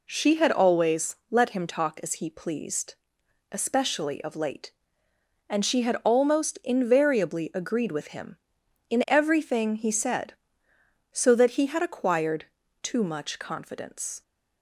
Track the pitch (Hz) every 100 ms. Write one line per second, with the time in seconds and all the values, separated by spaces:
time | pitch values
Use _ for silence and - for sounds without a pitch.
0 | _ - 294 320 320 - 185 170 165 160
1 | - - _ 226 240 190 170 - 156 -
2 | 160 - 165 - - 147 - - - -
3 | _ _ _ _ _ 196 - 262 269 -
4 | 147 139 156 156 151 - - _ _ _
5 | _ _ _ _ _ 208 202 254 240 226
6 | - 240 285 302 294 - - 254 233 254
7 | 294 247 170 165 156 190 175 226 233 151
8 | - 139 - - _ _ _ _ _ 233
9 | - 294 302 320 302 240 220 220 220 214
10 | 254 185 - _ _ _ _ _ _ _
11 | _ - 262 240 247 269 277 320 359 -
12 | 196 165 160 160 - _ _ _ - 254
13 | 190 156 - - - 156 - - - -
14 | - - _ _ _ _